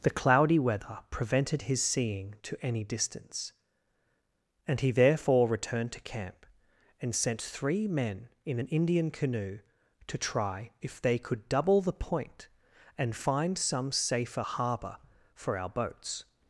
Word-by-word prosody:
The - - +1
cloudy 150 +5 +7
weather 120 -9 -1
prevented 135 +5 0
his 135 -2 +1
seeing 105 -7 0
to - - -8
any 115 -4 -2
distance, 100 - -4 1.1
and 125 - 0
he 135 - +3
therefore 130 0 +6
returned 115 +1 -2
to - - -10
camp 105 -7 -10 0.5
and 120 - -4
sent 115 -1 +1
three 175 - -2
men 120 - -3 0.2
in 135 -6 -2
an 120 - -3
Indian 165 0 +2
canoe 115 -10 -3 0.5
to - - -5
try 105 +4 -3
if 135 - -10
they 120 -1 +3
could 120 -1 -6
double 195 +9 +5
the 180 -2 0
point - - -6 0.5
and 115 -5 -2
find 155 +7 0
some 135 -6 0
safer 120 -3 0
harbor 120 -2 -3 0.4
for - - -4
our - - -5
boats. - - -5
125 Hz, 140 wpm, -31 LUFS, 115-145 Hz, 1.1 s, cloudy